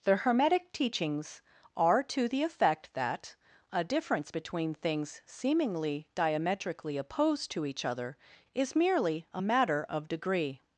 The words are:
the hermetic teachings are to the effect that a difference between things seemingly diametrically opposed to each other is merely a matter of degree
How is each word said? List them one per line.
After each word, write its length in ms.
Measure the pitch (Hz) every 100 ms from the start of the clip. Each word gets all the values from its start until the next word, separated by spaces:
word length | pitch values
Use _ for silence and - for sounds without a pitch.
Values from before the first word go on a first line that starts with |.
the 120 | -
hermetic 560 | 196 254 240 302 359 -
teachings 720 | - 254 - 156 147 147 - _ _ - -
are 240 | 170 220
to 260 | 269 - 233
the 140 | 269
effect 540 | 320 - 180 156 -
that 400 | - 123 - - - _ _ _
a 100 | 190
difference 480 | 170 294 - 175 147
between 460 | 165 - 170 160
things 480 | 151 165 156 147 -
seemingly 840 | - - 254 320 269 170 156 147 -
diametrically 840 | - 160 156 170 196 185 165 156 143
opposed 520 | 135 - 311 294 -
to 120 | 180
each 180 | 143 135
other 360 | 139 123 123 - - - _
is 220 | - 262
merely 500 | 320 349 359 175 156 -
a 80 | 175
matter 480 | 196 247 226 147 -
of 200 | 156 151
degree 540 | 165 185 190 147 135 _